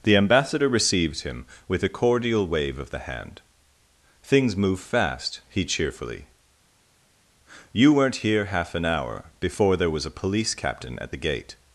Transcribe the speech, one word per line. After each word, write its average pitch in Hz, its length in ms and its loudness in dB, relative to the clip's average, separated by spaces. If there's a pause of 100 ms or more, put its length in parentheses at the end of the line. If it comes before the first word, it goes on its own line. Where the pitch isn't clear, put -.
The 104 140 6
ambassador 139 500 4
received 92 540 0
him 62 240 -10 (220)
with 92 160 -2
a 95 60 0
cordial 117 580 2
wave 71 320 -2
of 64 100 -10
the 69 160 -10
hand. 58 360 -12 (840)
"Things 131 320 2
move 95 240 2
fast," - 680 -4
he 95 160 -2
cheerfully. 67 640 -6 (1500)
"You 135 200 6
weren't 135 340 2
here 107 200 2
half 90 300 -4
an 85 80 -2
hour 67 460 -4 (100)
before 95 360 2
there 85 140 2
was 78 160 -4
a - 140 -14
police 104 340 -2
captain 64 460 -8
at - 120 -10
the 67 120 -12
gate. 71 340 -6 (180)